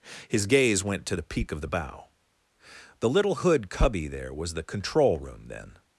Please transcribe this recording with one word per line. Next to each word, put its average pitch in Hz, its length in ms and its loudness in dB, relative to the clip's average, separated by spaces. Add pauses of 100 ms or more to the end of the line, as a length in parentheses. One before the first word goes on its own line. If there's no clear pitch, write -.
(260)
His 101 200 0
gaze 110 380 4
went 98 240 -4
to 98 100 -2
the 82 80 -4
peak - 280 -4
of 76 100 -6
the 78 60 -8
bow. 76 440 -8 (880)
The 113 100 0
little 190 260 2
hood 147 340 2
cubby 101 380 2
there 65 260 -8
was 82 200 -6
the 82 100 -6
control 104 560 2
room, 60 280 -14
then. 53 320 -14 (200)